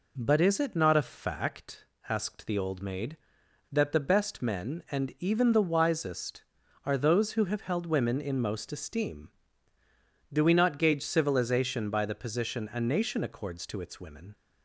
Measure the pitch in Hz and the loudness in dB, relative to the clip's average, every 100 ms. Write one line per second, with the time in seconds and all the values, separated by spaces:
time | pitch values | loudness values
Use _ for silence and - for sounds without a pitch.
0 | _ 127 117 151 180 202 285 170 156 156 | _ -6 2 4 4 2 -2 2 4 4
1 | - - - 76 117 - - - _ _ | 2 -6 -6 -4 -4 -6 -18 -20 _ _
2 | - 110 - - - 101 95 95 98 92 | -4 -4 -4 -10 -4 -2 -2 -4 -6 -4
3 | 120 160 _ _ _ _ _ 143 143 160 | -6 -8 _ _ _ _ _ 0 2 0
4 | 139 202 202 - 120 95 101 170 - 139 | 2 0 0 -4 -2 -2 -4 -8 -6 -4
5 | 135 - 180 214 247 220 180 165 165 160 | -4 -4 -2 2 4 4 2 2 2 0
6 | 92 - - - _ _ _ _ - 139 | -4 -8 -10 -14 _ _ _ _ -2 2
7 | 147 175 214 226 185 202 - 175 170 156 | 4 4 2 0 0 -2 -2 -4 0 2
8 | 117 131 143 135 110 110 - 147 - 226 | 2 0 -2 0 0 -2 -6 -10 -6 -4
9 | 180 76 76 _ _ _ _ _ _ _ | -4 -8 -16 _ _ _ _ _ _ _
10 | _ _ _ 143 156 170 175 147 160 147 | _ _ _ 2 4 6 4 2 2 2
11 | - 165 143 135 117 123 127 123 104 107 | 0 0 2 2 2 0 0 -2 -2 -2
12 | 104 104 120 117 117 120 107 120 117 156 | -2 -4 -6 -4 -4 -4 -6 -2 0 0
13 | 226 226 117 - 98 85 - 101 87 - | -2 -4 -6 -6 -8 -8 -8 -8 -8 -10
14 | 85 73 92 104 _ _ | -14 -14 -16 -18 _ _